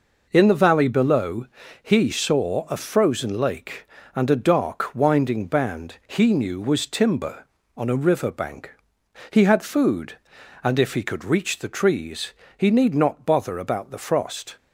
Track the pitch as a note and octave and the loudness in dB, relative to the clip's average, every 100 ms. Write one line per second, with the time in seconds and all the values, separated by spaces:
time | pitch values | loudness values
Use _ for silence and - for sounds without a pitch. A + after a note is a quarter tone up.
0 | _ _ _ E3 G#3 E3+ F3+ D#3+ C#3 C3+ | _ _ _ 4 4 6 4 4 2 2
1 | C3 C#3+ F2+ G2+ B2+ - - - - G#3+ | 2 2 0 -8 -10 -20 -20 -20 0 2
2 | - - - D3 F2 G#2 - C#3 - G#3+ | 2 -2 0 0 0 -4 -4 -8 -2 2
3 | G3+ A#2+ A2 G2+ C3+ E2 - - - - | 2 0 -4 -2 -4 -4 -12 -18 -18 -20
4 | - - B2+ C#3 E3+ E3+ E2 - - A#2 | -10 -4 0 2 2 2 0 -6 -8 0
5 | D3 D3 B2+ A2+ F#2 D3 A#2+ E2 E2 - | 2 2 0 -4 -2 -2 -2 -6 -12 -18
6 | _ - A#3 F3+ G2 F2+ A2 D3 - - | _ 0 2 2 -2 -4 -2 -2 -2 -2
7 | A3 D#3+ D#2 - _ _ _ - A#2+ B2+ | 0 0 -6 -10 _ _ _ -8 -2 0
8 | D#3 E3 A#2 F#2 D#2 C#2+ - _ _ _ | 0 0 -2 -6 -8 -8 -20 _ _ _
9 | _ - - A3 G3 A3 - D4 A#3+ F#2+ | _ -20 0 4 6 4 2 0 0 0
10 | D#2 - _ - - - B2 B2+ B2 B2 | -8 -16 _ -20 -20 -4 -2 0 0 -2
11 | - F2 F#2+ F3+ - - G2+ - G3 A#2+ | -6 -8 -2 -2 -2 -8 -10 0 0 0
12 | D#2+ D#2 - _ - _ G3+ A3+ B3+ C#3+ | -6 -12 -12 _ -20 _ 2 4 2 2
13 | D3 - - D#3 - F2 F#2 G#2+ F#2+ A2 | 2 0 0 0 0 -8 -4 -6 -6 -16
14 | - D#3 - - - - _ | -2 -2 -2 -12 -14 -20 _